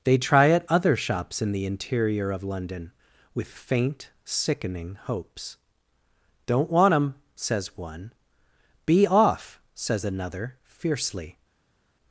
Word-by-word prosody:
They 130 0 +5
try 140 +3 +6
at 170 +1 +4
other 175 -2 +4
shops 90 -2 -3
in 105 - -1
the 95 -1 -3
interior 105 0 -2
of 95 0 -6
London, 90 -3 -8 0.4
with - - -5
faint 130 +2 -3
sickening 90 0 -3
hopes. - - -8 0.9
"Don't 140 +7 +1
want 180 +2 +6
'em," 145 -2 +1 0.2
says 105 -6 -4
one. 90 +5 -12 0.7
"Be 185 +6 +6
off," 205 +3 +3
says 110 -3 -3
another 95 +5 -6
fiercely. 125 - -4
115 Hz, 120 wpm, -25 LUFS, 95-145 Hz, 0.9 s, try